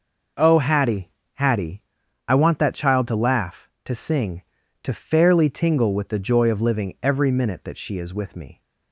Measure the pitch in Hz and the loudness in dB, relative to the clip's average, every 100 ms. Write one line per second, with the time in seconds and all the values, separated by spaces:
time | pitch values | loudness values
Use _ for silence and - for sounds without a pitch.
0 | _ _ _ - 160 165 131 151 131 104 | _ _ _ 0 4 4 4 2 2 -2
1 | 90 _ _ - 139 110 82 95 _ _ | -6 _ _ -4 0 0 -4 -10 _ _
2 | _ _ - 135 160 160 143 - 143 131 | _ _ 0 2 2 2 -2 0 0 0
3 | 120 110 117 127 90 - _ _ - 120 | 0 0 0 0 -2 -10 _ _ -8 -6
4 | - 156 101 87 _ _ _ _ - 120 | -2 -2 -2 -6 _ _ _ _ -10 -10
5 | - 160 175 175 151 - 170 151 110 98 | -2 2 4 4 2 0 0 2 0 0
6 | 101 104 98 120 117 104 117 107 98 - | -4 -6 0 2 2 0 -2 -2 -6 -4
7 | 135 139 143 127 120 87 - 78 - 95 | -2 0 0 0 -2 -4 -10 -12 -8 -6
8 | 87 95 98 90 67 - _ _ _ | -6 -6 -8 -10 -16 -20 _ _ _